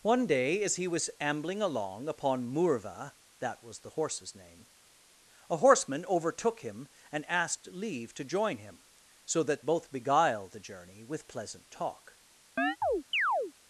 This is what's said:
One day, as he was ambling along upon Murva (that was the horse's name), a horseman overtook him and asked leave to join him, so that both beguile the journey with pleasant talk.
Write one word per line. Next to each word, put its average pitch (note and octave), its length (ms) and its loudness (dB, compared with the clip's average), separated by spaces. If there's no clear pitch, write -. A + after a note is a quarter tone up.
One B3 240 4
day, D#3 380 2
as F#3 140 0
he F3+ 100 -2
was E3+ 320 0
ambling D3+ 420 0
along A#2+ 480 -2
upon C3 420 0
Murva C3 640 0
(that A#2+ 260 -6
was A#2 180 -16
the - 100 -16
horse's D3 420 -4
name), F2 320 -20
a E3+ 100 0
horseman F3 500 6
overtook F3 540 0
him A2+ 260 -10
and D3+ 160 -4
asked E3+ 400 -2
leave F3+ 480 -8
to D3+ 80 -8
join E3+ 340 0
him, G2+ 260 -16
so E3 180 0
that C#3+ 220 0
both D#3 260 2
beguile C3 580 4
the G#2+ 120 -14
journey F#2 440 -16
with D3 220 -8
pleasant G2 440 -10
talk. - 480 -8